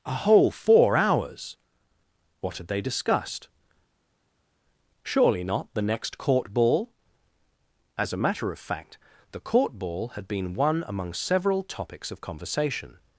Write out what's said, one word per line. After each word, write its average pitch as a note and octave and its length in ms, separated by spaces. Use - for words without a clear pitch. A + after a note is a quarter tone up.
A C3 100
whole F#3+ 340
four B2 480
hours! C#3+ 640
What F2+ 180
had E2+ 100
they G2+ 120
discussed? - 720
Surely A#2+ 400
not F#2+ 320
the G#2+ 80
next G#2+ 340
Court B2+ 380
Ball? B2 340
As G#2 140
a F#2+ 100
matter C3+ 280
of E2 80
fact, - 400
the - 80
Court A#3+ 340
Ball F#2 360
had G2 160
been F#2 280
one D#3 340
among F#2 240
several F#3+ 520
topics - 460
of F#2 120
conversation. F#2 760